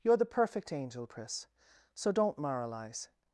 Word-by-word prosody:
"You're 235 Hz, 0 st, +9 dB
the 235 Hz, -, +5 dB
perfect 225 Hz, -5 st, +1 dB
angel, 125 Hz, -5 st, -5 dB
Pris; 115 Hz, -1 st, -7 dB, 0.5 s
so 205 Hz, -, +2 dB
don't 210 Hz, -4 st, +4 dB
moralize. 120 Hz, -5 st, -4 dB
145 Hz, 145 wpm, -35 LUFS, -, 0.5 s, You're